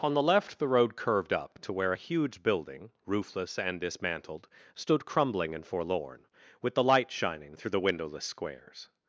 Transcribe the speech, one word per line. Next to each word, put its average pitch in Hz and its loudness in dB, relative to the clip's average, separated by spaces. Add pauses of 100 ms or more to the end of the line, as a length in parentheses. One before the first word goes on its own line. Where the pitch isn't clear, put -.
On 147 0
the 143 4
left 185 2
the 147 -2
road 120 4
curved 101 0
up 80 -2
to - -8
where 92 2
a 92 -4
huge 147 -2
building, 82 -2 (160)
roofless 98 -2
and 90 -4
dismantled, 82 -6 (260)
stood 151 0
crumbling 98 0
and 80 -10
forlorn, 82 -4 (380)
with 123 -2
the 127 4
light 131 4
shining 76 -4
through 98 -6
the 95 2
windowless 80 0
squares. - -12 (180)